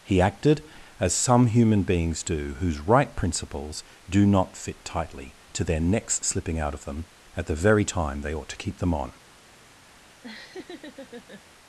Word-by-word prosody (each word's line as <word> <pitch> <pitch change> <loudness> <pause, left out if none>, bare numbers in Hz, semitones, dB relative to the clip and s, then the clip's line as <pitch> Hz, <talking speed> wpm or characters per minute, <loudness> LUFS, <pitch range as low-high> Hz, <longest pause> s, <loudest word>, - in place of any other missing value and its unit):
He 95 -3 +3
acted 150 +11 +2 0.3
as 90 -2 +2
some 125 +2 +5
human 110 -3 +4
beings 85 -2 -1
do 75 -5 -5
whose 85 -5 -3
right 75 - +3
principles 75 +2 -5 0.3
do 100 +3 +5
not 100 -2 +3
fit - - -11
tightly 70 -1 -8 0.2
to - - -2
their 80 - -1
necks 85 +3 +1
slipping 80 -1 -2
out 75 -2 -3
of 75 - -13
them 75 +4 -9 0.3
at - - -6
the - - -2
very 105 +5 +4
time 75 -7 -4
they 75 +1 -6
ought 75 -4 -10
to - - -9
keep - - -8
them 90 -1 -1
on. 75 - -6
85 Hz, 160 wpm, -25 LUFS, 75-100 Hz, 0.3 s, some